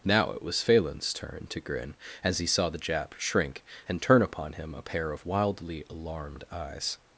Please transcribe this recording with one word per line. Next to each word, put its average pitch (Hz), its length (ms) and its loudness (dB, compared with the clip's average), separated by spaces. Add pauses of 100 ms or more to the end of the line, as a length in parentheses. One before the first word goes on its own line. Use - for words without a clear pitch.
Now 98 280 4
it - 100 -6
was - 220 -4
Phelan's 92 500 4
turn - 360 -10
to - 120 -6
grin 67 340 -6 (280)
as 87 160 2
he 87 80 0
saw 87 220 2
the 78 100 -6
Jap 78 380 -2
shrink - 460 0 (240)
and 90 140 -2
turn 127 200 8
upon 78 320 -2
him 78 200 -8
a 71 80 -10
pair 80 300 -2
of 73 140 -8
wildly 90 640 0
alarmed 80 640 -8
eyes. 76 480 -6 (180)